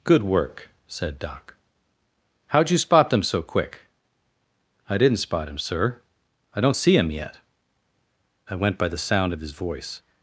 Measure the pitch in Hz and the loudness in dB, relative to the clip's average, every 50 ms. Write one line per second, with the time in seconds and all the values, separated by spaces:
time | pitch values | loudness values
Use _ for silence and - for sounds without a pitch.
0 | _ - 170 143 104 95 95 87 71 - - - - - _ _ _ _ - - | _ 4 4 4 4 2 0 0 0 -2 -8 -20 -20 -20 _ _ _ _ -10 -8
1 | 90 82 73 69 - 80 - - _ - _ _ _ _ _ _ _ _ _ _ | -8 -8 -6 -8 -12 -12 -12 -16 _ -20 _ _ _ _ _ _ _ _ _ _
2 | _ _ _ _ _ _ _ _ _ _ - 151 165 165 180 170 - _ 175 160 | _ _ _ _ _ _ _ _ _ _ 2 2 2 2 0 -2 2 _ 4 4
3 | 143 - 135 107 92 - - 90 76 - - 101 76 - - - _ _ _ _ | 6 4 2 0 0 0 -4 -4 -4 -2 -2 -2 -2 -2 -10 -20 _ _ _ _
4 | _ _ _ _ _ _ _ _ _ _ _ _ _ _ _ _ _ - 101 101 | _ _ _ _ _ _ _ _ _ _ _ _ _ _ _ _ _ -4 0 2
5 | 123 139 120 98 - - - 82 76 73 71 73 - - 87 82 95 135 120 - | 4 4 2 0 -2 -4 -4 -4 -4 -6 -10 -10 -8 -6 -2 -2 -2 -2 -2 -6
6 | _ _ _ _ _ _ _ _ _ _ _ 104 110 139 131 - - 180 190 143 | _ _ _ _ _ _ _ _ _ _ _ 0 0 0 0 2 4 4 4 4
7 | 90 78 76 76 67 - - - _ _ _ _ _ _ _ _ _ _ _ _ | 2 0 -4 -6 -10 -12 -14 -20 _ _ _ _ _ _ _ _ _ _ _ _
8 | _ _ _ _ _ _ _ _ _ - 98 87 98 104 92 - 92 85 82 78 | _ _ _ _ _ _ _ _ _ -10 -4 -2 -2 -2 0 -2 -4 -4 -4 -8
9 | - - 110 98 95 90 87 76 78 76 76 - 90 87 78 65 - - - - | -4 -2 0 0 0 -2 -4 -6 -8 -12 -10 -8 -8 -8 -8 -10 -12 -16 -18 -18
10 | _ _ _ _ | _ _ _ _